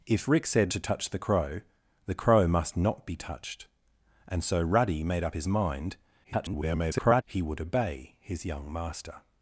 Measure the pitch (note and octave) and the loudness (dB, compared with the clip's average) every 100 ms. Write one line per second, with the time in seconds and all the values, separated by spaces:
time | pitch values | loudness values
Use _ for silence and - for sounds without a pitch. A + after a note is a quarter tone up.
0 | - G#2+ - D#3 - A#2 F#2+ F#2+ - G2+ | 2 0 4 2 4 2 4 0 -2 -4
1 | - F#2 - G2 C#2+ E2 - _ _ _ | -4 -6 2 2 2 -6 -12 _ _ _
2 | - F#2 - A2+ F2 E2+ D2+ F2 F2+ - | -6 0 6 6 6 4 0 0 0 0
3 | - E2 - D2+ - - - _ _ _ | -10 -10 -10 -12 -12 -14 -18 _ _ _
4 | _ _ - F2+ - F2+ E2 G#2+ A#2 D#2 | _ _ -4 -4 0 0 4 4 2 0
5 | D#2+ F2 E2 D#2+ D#2+ G#2 F2+ C#2 E2 - | -2 -2 -2 -4 -2 0 0 -2 -6 -10
6 | _ _ _ A2 - D2 D#2 D#2+ E2 - | _ _ _ -6 -4 -4 -2 0 0 0
7 | - A#2+ - F#2+ D#2+ D2+ D#2+ B2 G#2 C#2 | 4 2 2 -4 -4 -4 -2 -2 -2 -6
8 | B1+ _ - F2 F2+ D2 D2 E2 E2 - | -14 _ -10 -8 -6 -8 -8 -8 -8 -8
9 | - - _ _ | -14 -18 _ _